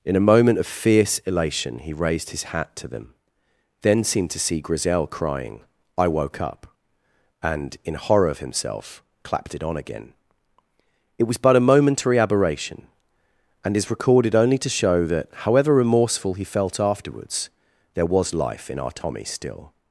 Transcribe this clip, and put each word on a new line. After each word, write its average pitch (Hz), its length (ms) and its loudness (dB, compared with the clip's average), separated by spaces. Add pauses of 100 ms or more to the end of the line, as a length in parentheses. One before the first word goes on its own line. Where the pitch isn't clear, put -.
In 95 120 0
a 101 140 6
moment 117 280 8
of 87 80 -2
fierce - 540 2
elation 80 600 -4
he 76 140 -10
raised 80 380 -4
his - 120 -8
hat - 340 -8
to - 100 -14
them, 58 260 -14 (680)
then 110 220 4
seemed 90 260 -2
to - 80 -10
see 82 220 -4
Grizel 82 480 -2
crying 65 540 -6 (360)
"I 90 100 2
woke 78 320 -4
up," - 280 -8 (760)
and 73 420 -6
in 82 120 -6
horror 98 320 2
of 73 100 -4
himself - 680 -10 (200)
clapped - 320 -6
it - 80 -10
on 80 120 -4
again. 55 380 -12 (1040)
It 113 60 2
was 117 160 -2
but 131 160 4
a 123 140 4
momentary 139 500 4
aberration, 98 680 0 (760)
and 101 100 -2
is 101 140 -2
recorded 117 460 4
only 123 240 4
to - 180 -4
show 87 300 2
that, 80 260 -2
however 139 400 2
remorseful 117 640 2
he 98 180 -10
felt 98 260 -2
afterwards, - 680 -4 (460)
there 85 100 2
was 87 300 0
life 62 340 -6
in 67 100 -8
our 64 120 -6
Tommy 60 320 -10
still. 64 500 -12 (180)